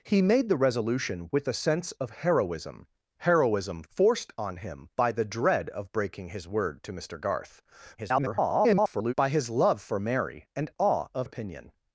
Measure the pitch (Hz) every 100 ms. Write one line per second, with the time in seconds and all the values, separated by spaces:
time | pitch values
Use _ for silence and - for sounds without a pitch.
0 | - 202 185 247 233 151 131 120 110 127
1 | - 90 85 143 131 113 165 160 175 -
2 | 131 - 170 151 92 80 78 57 - _
3 | _ _ 175 170 127 104 95 85 80 -
4 | 202 233 - - 101 90 107 69 76 -
5 | 120 113 107 113 156 151 151 - 101 110
6 | 101 - 90 95 82 104 92 69 - 90
7 | - 80 101 80 - - _ - - -
8 | 110 127 135 - 123 131 220 190 214 104
9 | 113 131 135 151 120 117 190 110 - 104
10 | 104 127 80 71 - - 151 - 196 104
11 | - 131 127 - 104 73 58 _ _